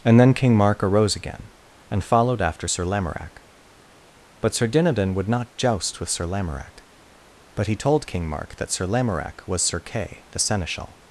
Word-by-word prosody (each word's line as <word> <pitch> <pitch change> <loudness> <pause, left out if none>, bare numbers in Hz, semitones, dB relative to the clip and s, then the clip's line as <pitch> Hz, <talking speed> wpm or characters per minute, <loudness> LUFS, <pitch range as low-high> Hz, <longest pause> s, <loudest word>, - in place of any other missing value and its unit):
And 115 -1 +8
then 125 +1 +9
King 130 -2 +4
Mark 105 0 +3
arose 105 0 +4
again, - - -12 0.4
and 100 -3 -2
followed 120 -1 +3
after 85 0 -2
Sir 90 +1 0
Lamorak. 90 -3 -5 1.0
But - - 0
Sir 120 - +2
Dinadan 115 - +2
would 95 +2 -3
not 120 0 -2
joust 115 -10 0
with - - -8
Sir 85 - -1
Lamorak, 85 -6 -7 0.7
but 105 0 -2
he 110 - 0
told 145 +8 +1
King 85 -3 -5
Mark 75 -1 -8
that - - -7
Sir 95 - -1
Lamorak 120 -2 -2
was - - -1
Sir - - +2
Kay, - - -9
the - - -10
Seneschal. 100 -6 -1
105 Hz, 180 wpm, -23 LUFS, 90-120 Hz, 1.0 s, then